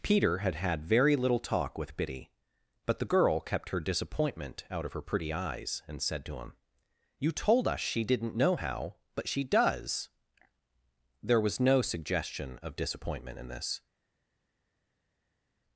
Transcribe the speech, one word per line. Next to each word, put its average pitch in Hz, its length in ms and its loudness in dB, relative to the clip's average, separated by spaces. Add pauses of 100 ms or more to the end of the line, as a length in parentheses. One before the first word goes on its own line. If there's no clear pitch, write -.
Peter 104 380 4
had 95 160 2
had 80 280 0
very 123 320 6
little 123 240 2
talk - 380 0
with - 180 -6
Biddy, 69 360 -4 (540)
but - 140 0
the 113 60 0
girl 107 340 4
kept - 300 -4
her 90 100 0
disappointment 85 920 -2
out 85 140 -2
of 73 100 -6
her 80 80 -4
pretty 82 320 -2
eyes 78 560 -6
and 73 120 -8
said 76 240 -4
to 73 120 -6
him: 58 180 -10 (640)
"You 156 140 0
told 226 340 2
us 71 140 -2
she - 240 -2
didn't 113 320 0
know 160 180 4
how 71 440 -6 (180)
but - 120 -6
she 139 160 -2
does!" 131 680 0 (1120)
There 113 180 4
was 107 180 0
no 131 220 6
suggestion 80 800 -4
of 80 180 -8
disappointment 69 600 -4
in 62 80 -8
this. - 340 -8 (1900)